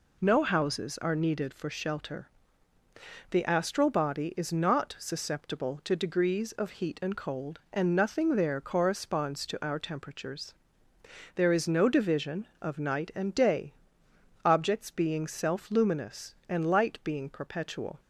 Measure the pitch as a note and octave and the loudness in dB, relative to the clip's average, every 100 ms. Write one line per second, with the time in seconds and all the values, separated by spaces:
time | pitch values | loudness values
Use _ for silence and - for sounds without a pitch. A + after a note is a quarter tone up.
0 | _ _ F#3+ B3 D4+ F3 D3 - C#3+ - | _ _ 4 4 4 2 2 -2 -8 -4
1 | E3 D#3 E3 D3+ C3+ - D3+ - D#3 D3+ | -2 0 0 0 -4 -6 -8 -6 -6 -6
2 | - D3 - _ _ _ _ _ _ - | -8 -12 -14 _ _ _ _ _ _ -20
3 | - - - F3+ - E3+ - - D4 F3+ | -20 -20 -2 0 2 0 0 2 4 4
4 | D3+ C#3+ D#3 - E3 E3 E3+ C4+ - - | 0 -2 -4 -4 -2 0 4 2 0 -10
5 | - D#3+ - D3 - D3 C3 C#3+ - F3+ | -8 -8 -4 -6 -6 -4 -4 -4 -2 -2
6 | F#3 F3 F3+ F#3+ A3 - G#3 - E3 - | 0 2 2 0 -4 -4 -6 -4 -6 -4
7 | F#3 G#3 - C3 C#3+ E3 _ G3+ F3+ F3 | -6 -4 -6 -6 -8 -12 _ 0 2 4
8 | G#3+ - D#4+ A#3 D#3+ C#3 - F3+ F3+ G3+ | 2 2 2 2 2 0 -2 0 2 0
9 | - D#3+ D3 C#3+ - - D3+ D3+ - D3 | -4 -2 -2 -6 -8 -6 -4 -6 -6 -10
10 | - - C3 C#3 - _ _ _ _ _ | -10 -12 -12 -10 -14 _ _ _ _ _
11 | - - - - F3 E3+ E3+ E3 A3+ C#4 | -20 -20 -10 2 4 4 4 4 6 6
12 | G3+ D#3 C#3+ E3+ A3 _ D#3 D3 D3 C#3 | 4 0 0 -6 -8 _ -8 -4 -2 -2
13 | E3 - G3 A3 A#3+ D3+ C#3+ _ _ _ | -4 -4 -2 4 4 4 -4 _ _ _
14 | _ _ _ _ - E3 D#3+ G#3+ - - | _ _ _ _ 4 4 4 -2 -4 -2
15 | E3 D#3 D#3 - D#3+ F3+ - A3 G#3+ D#3 | -2 0 -4 -2 -2 -2 0 4 4 2
16 | A2 - - _ - F3 D#3+ F#3+ A3+ - | -4 -12 -16 _ -4 0 4 4 2 -2
17 | - D3 C#3 - C#3+ E3+ D#3 - G2 - | -6 -6 -8 -10 -8 -8 -6 -6 -8 -8